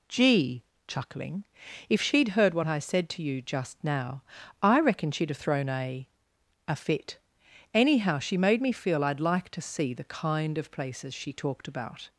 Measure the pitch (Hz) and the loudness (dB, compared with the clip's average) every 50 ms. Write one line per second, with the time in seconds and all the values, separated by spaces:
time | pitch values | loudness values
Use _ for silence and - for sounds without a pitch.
0 | _ _ - - 247 262 240 196 135 123 127 120 _ _ _ _ _ - - 143 | _ _ 2 6 6 8 8 6 4 2 -4 -8 _ _ _ _ _ -8 -8 -8
1 | 120 _ - 147 135 131 151 196 208 _ _ - - - - - - _ 220 196 | -8 _ -10 -10 -8 -6 -8 -8 -10 _ _ -20 -20 -18 -18 -18 -2 _ 0 0
2 | - - - 285 285 220 185 226 214 190 165 170 160 160 156 147 - - - 185 | 2 2 2 2 2 4 4 4 4 4 4 0 -2 0 -2 -4 -4 0 0 0
3 | 175 - - - 160 143 135 131 123 - - 135 127 - - _ - 151 143 139 | 0 -2 -8 -6 -4 -4 -4 -4 -6 -4 -4 -4 -6 -6 -10 _ -4 -2 -2 -2
4 | 123 127 131 135 _ _ - - - - - _ - 202 233 294 330 269 196 - | -4 -6 -10 -12 _ _ -20 -20 -20 -20 -6 _ 4 6 6 6 6 4 2 2
5 | - 156 139 - 170 151 143 - - 160 147 139 139 135 131 131 131 131 127 131 | -2 -4 -2 -2 -4 -4 -4 -4 -2 0 0 0 0 -2 -2 -4 -4 -6 -8 -10
6 | 131 _ _ _ _ _ _ _ _ _ _ _ _ - 151 - - - 156 - | -12 _ _ _ _ _ _ _ _ _ _ _ _ -6 -6 -4 0 -2 -2 -2
7 | - - - _ _ _ _ _ _ _ - - - _ - 220 254 294 302 240 | -2 -10 -18 _ _ _ _ _ _ _ -20 -20 -20 _ 4 4 6 6 4 4
8 | 202 190 151 135 - - - 180 185 196 226 233 262 262 226 - - 196 165 147 | 4 2 0 0 -2 -2 0 2 4 4 4 4 2 -2 -2 -2 -2 0 0 2
9 | 143 143 143 139 156 170 175 180 - - - 175 - - - - 151 127 123 - | 2 0 0 0 0 0 0 0 -2 -6 -12 -12 -10 -8 -4 -4 -2 -2 -4 -8
10 | - _ - - - 160 156 156 156 156 156 156 147 - - - 139 131 123 - | -10 _ -10 -6 -2 -2 0 0 -2 -2 -4 -4 -6 -8 -8 -8 -8 -8 -8 -10
11 | - 135 127 - - 147 135 - - 143 131 _ - - 139 135 117 - 160 - | -12 -12 -10 -10 -10 -10 -10 -4 -4 -4 -4 _ -10 -10 -8 -8 -10 -10 -12 -16
12 | - - _ | -20 -20 _